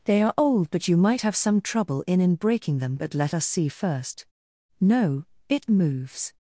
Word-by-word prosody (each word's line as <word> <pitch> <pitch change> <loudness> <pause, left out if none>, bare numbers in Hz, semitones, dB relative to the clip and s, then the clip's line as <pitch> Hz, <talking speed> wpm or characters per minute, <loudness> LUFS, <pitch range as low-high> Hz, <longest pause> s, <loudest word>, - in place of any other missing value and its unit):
They 210 -1 +4
are 220 - +2
old, 245 - +2
but 180 0 -2
you 175 -2 +4
might 220 +8 +4
have 215 -3 -1
some 210 0 +2
trouble 185 -11 -2
in 180 +1 +3
in 180 -1 +3
breaking 210 -7 -1
them. 130 +1 -4
But 145 +2 -7
let 145 +3 -1
us 165 -3 0
see 170 -6 0
first. 140 -5 -6 0.5
No, 190 - +2 0.2
it 280 -2 -1
moves. 145 - -1
180 Hz, 195 wpm, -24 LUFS, 145-215 Hz, 0.5 s, They